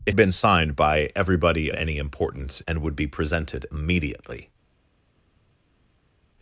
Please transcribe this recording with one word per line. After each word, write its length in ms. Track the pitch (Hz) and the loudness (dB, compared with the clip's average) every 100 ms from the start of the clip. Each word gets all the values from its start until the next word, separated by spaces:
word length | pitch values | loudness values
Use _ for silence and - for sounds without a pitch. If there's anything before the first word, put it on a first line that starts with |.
It 120 | - | 2
been 160 | 98 98 | 4 4
signed 460 | 87 110 90 78 71 | 6 4 4 2 2
by 320 | 76 76 73 | 2 2 0
everybody 580 | - 95 90 85 80 78 | -2 2 4 2 2 -2
any 240 | - 80 73 | -2 -4 -4
importance 640 | 71 - 87 65 69 - - | -6 -4 -6 -4 -8 -8 -4
and 140 | 80 | -2
would 140 | 80 | -2
be 120 | 71 73 | -4 -6
presented 580 | - 78 87 80 - - | -2 -2 -2 -4 -8 -8
immediately. 800 | 76 78 90 76 - - - - _ _ _ _ _ _ _ _ _ _ _ _ _ _ _ _ _ _ _ | -6 0 0 -2 -8 -14 -16 -16 _ _ _ _ _ _ _ _ _ _ _ _ _ _ _ _ _ _ _